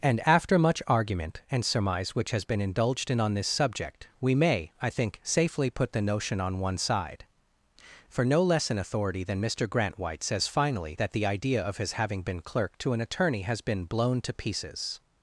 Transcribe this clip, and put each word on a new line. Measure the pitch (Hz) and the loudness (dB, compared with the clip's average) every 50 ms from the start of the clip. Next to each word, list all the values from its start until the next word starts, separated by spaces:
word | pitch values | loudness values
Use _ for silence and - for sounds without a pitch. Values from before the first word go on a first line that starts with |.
| - | 4
And | 139 120 110 - | 4 2 4 6
after | 160 160 170 - - 196 | 6 6 6 6 4 4
much | 175 160 160 165 - - | 6 6 6 4 2 2
argument | - 131 113 110 104 101 87 80 78 - - _ _ | 2 2 2 4 2 -2 -2 -2 -4 -8 -12 _ _
and | 139 123 107 | -2 0 0
surmise | - - 120 98 98 90 90 95 - - | 0 0 2 2 2 0 0 -2 -2 -2
which | 123 110 - | -2 -2 0
has | - 107 - | -2 -4 -2
been | - 117 104 | -2 -2 0
indulged | 101 95 90 - 113 120 131 - - - | 0 0 0 2 0 0 0 -2 -2 0
in | 127 117 | 0 2
on | 110 107 101 | 2 2 0
this | 101 98 | 0 0
subject, | - - - 147 127 104 - - - _ _ - - _ _ | -2 0 0 0 0 0 -4 -8 -8 _ _ -20 -20 _ _
we | 127 131 131 | 0 2 4
may, | 139 160 170 135 92 80 - _ _ | 4 4 4 4 0 -2 -8 _ _
I | - 120 | -6 -4
think, | - - 123 104 - - | 0 0 -2 -2 -4 -8
safely | _ - - 170 165 165 - - 139 127 | _ 0 2 2 2 2 0 0 -2 -2
put | _ - 135 - - | _ -2 -2 0 0
the | 113 | -2
notion | 101 104 104 104 - - 113 95 | 0 0 0 -2 -2 -2 -2 -2
on | 92 92 95 92 | -2 -2 -2 -2
one | 95 95 92 90 | -2 -2 -2 -2
side, | - - 120 101 85 71 - - - _ _ _ _ _ _ _ _ _ _ - - - - - - _ | 0 0 0 -2 -2 -6 -10 -16 -20 _ _ _ _ _ _ _ _ _ _ -20 -20 -20 -20 -20 -20 _
for | - - 123 | -2 0 2
no | 123 143 165 | 4 4 4
less | 185 180 170 151 - - | 4 4 2 2 2 0
an | 120 101 | -2 -2
authority | 90 - - 110 104 98 90 95 92 | -2 -2 -2 -2 0 0 -2 -2 -4
than | 87 101 95 | -2 -2 0
Mister | 104 113 - - 127 | 0 -2 0 -2 -4
Grant | 101 - 123 107 92 - - | 0 0 0 0 0 -2 -4
White | 90 82 80 - - | -6 -6 -6 -6 -4
says | - 110 95 - | -4 -2 -2 -2
finally | - - 147 143 147 131 95 82 78 78 - | 0 0 0 2 2 0 -2 -4 -6 -4 -4
that | 110 98 | -4 -2
the | - 113 104 | 0 0 0
idea | 101 101 98 - 135 131 110 | 0 -2 -2 0 0 0 0
of | 87 101 98 - | 0 -2 -4 -4
his | 107 - | -6 -4
having | - - 113 104 104 95 | -2 -4 -2 -2 -2 -4
been | 90 98 92 87 | -4 -4 -6 -6
clerk | - - - 123 101 87 _ _ | -8 -4 -2 -2 -2 -2 _ _
to | - 135 | -4 -2
an | 123 113 | -2 -2
attorney | 117 - - - 185 165 127 101 | -2 -6 -2 0 0 0 0 -2
has | 90 107 120 107 | -2 -4 -4 -4
been | - - 107 95 87 | -2 -4 -2 -2 -4
"blown | 85 117 110 120 123 127 123 | -2 -2 0 2 2 0 0
to | - - | -2 -4
pieces." | - - - 113 98 - - 82 - - - - - - _ _ _ _ | -8 -6 -6 -6 -6 -6 -8 -10 -10 -10 -10 -10 -10 -12 _ _ _ _